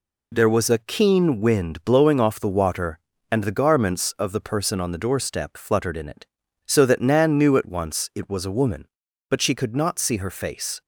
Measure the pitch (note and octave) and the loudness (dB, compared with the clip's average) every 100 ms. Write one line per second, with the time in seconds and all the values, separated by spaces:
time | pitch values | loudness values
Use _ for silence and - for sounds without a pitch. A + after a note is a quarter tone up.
0 | _ _ _ A2 A2+ A2+ A2 A2+ - - | _ _ _ 2 4 4 2 0 -2 0
1 | G3+ F#3+ E3+ A2+ A2 A2 E2+ D#2 - B2+ | 4 4 2 2 2 2 -2 -6 2 4
2 | D3+ C#3+ A2 - G#2+ F#2+ F#2+ F2+ F2 D2+ | 4 4 2 0 -2 2 2 0 -8 -8
3 | _ _ _ A2+ G2+ G2 C#3+ D3+ G2+ F2+ | _ _ _ -2 -2 0 2 2 2 -2
4 | - - G2 G2 - G#2+ - G2 F2 E2 | -6 -4 -4 -4 -4 -4 -2 -4 -4 -4
5 | A#2 C3+ - F2 D2+ - - G2+ F2+ D#2+ | -2 -2 -4 -6 -8 -12 -2 0 0 -8
6 | D2 - - _ _ _ - - C3 - | -10 -16 -20 _ _ _ 0 4 4 4
7 | B2 D3+ D#3+ D3 D3 C3+ - F2 D#2+ - | 2 2 2 2 4 2 0 -6 -6 -6
8 | - - - G2 F#2+ G#2 C3+ D2 - _ | -8 -10 -6 -6 -4 -2 -2 -2 -12 _
9 | _ _ _ C3+ - B2+ A#2+ B2 E3 - | _ _ _ -2 -2 -2 -4 -2 -2 -2
10 | - G#2+ F#2 - F2 B1 - - | -4 -4 -6 -6 -10 -8 -10 -10